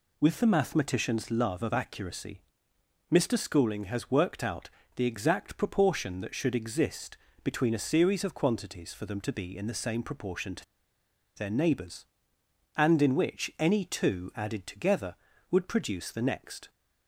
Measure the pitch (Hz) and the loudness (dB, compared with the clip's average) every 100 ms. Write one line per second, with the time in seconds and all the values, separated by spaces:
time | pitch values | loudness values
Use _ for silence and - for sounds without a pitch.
0 | _ _ - - 233 175 123 160 143 120 | _ _ 2 4 4 4 2 0 0 -2
1 | - 113 - 113 113 90 113 117 - - | 0 -2 0 0 0 0 -2 -2 -4 -8
2 | 92 - 98 92 _ _ _ _ _ _ | -8 -8 -12 -14 _ _ _ _ _ _
3 | _ 165 - 240 - 151 117 104 98 120 | _ 4 4 -2 2 2 4 0 -4 -6
4 | - 131 180 - 117 85 - _ _ - | 2 2 2 0 -4 -4 -10 _ _ -2
5 | 123 113 127 196 - - 208 - 196 - | -2 2 2 2 -2 -4 -2 4 4 2
6 | 98 90 101 - 131 120 110 127 120 - | -4 -6 -6 -2 -2 -2 -2 0 0 -2
7 | - - _ _ - - 120 110 - 160 | -14 -18 _ _ -6 0 0 0 0 4
8 | 180 202 196 - 139 110 98 87 85 - | 4 2 -4 0 0 0 -6 -12 -14 -10
9 | 101 101 - 113 90 101 104 - 123 113 | -6 -4 -4 -4 -6 -6 -6 -4 -2 -4
10 | 113 117 101 90 98 90 - _ _ _ | -4 -8 -8 -6 -6 -8 -14 _ _ _
11 | _ _ _ - 101 113 165 139 90 - | _ _ _ -8 -2 2 2 2 -4 -14
12 | _ _ _ _ _ _ _ - 156 165 | _ _ _ _ _ _ _ 2 4 6
13 | 139 139 156 - - - 160 208 180 - | 4 4 0 -4 -10 0 2 2 0 0
14 | 165 92 92 - 107 107 - 104 185 202 | 0 0 -6 -6 -4 -4 -8 -2 0 0
15 | 92 - _ _ _ 185 180 226 143 90 | -2 -8 _ _ _ 0 2 -2 -2 -6
16 | - - 123 107 - - - _ _ _ | -6 -2 0 -2 -8 -16 -16 _ _ _